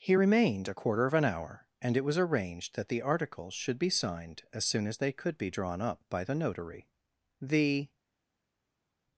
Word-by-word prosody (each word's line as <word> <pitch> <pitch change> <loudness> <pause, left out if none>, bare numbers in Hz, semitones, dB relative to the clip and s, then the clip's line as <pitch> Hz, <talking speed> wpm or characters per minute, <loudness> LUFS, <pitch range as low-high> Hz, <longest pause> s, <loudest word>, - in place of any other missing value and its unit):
He 185 - +5
remained 195 - +5
a - - -5
quarter 115 +3 +1
of 130 - +1
an 160 -3 +5
hour, 85 - -4
and 125 +1 +1
it 135 - 0
was 150 +4 +1
arranged 100 - -1
that - - -5
the 120 -2 -2
articles 140 - -2
should 130 -3 -3
be 175 +5 +1
signed 85 - -1
as - - 0
soon 105 -2 +3
as 110 - -3
they 140 +3 0
could 165 +4 -5
be 100 -3 -3
drawn 90 0 -4
up 120 -1 -4
by 90 -2 -3
the 135 - -3
notary. 100 - -5 0.5
The 145 0 +2
125 Hz, 190 wpm, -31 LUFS, 95-150 Hz, 0.5 s, He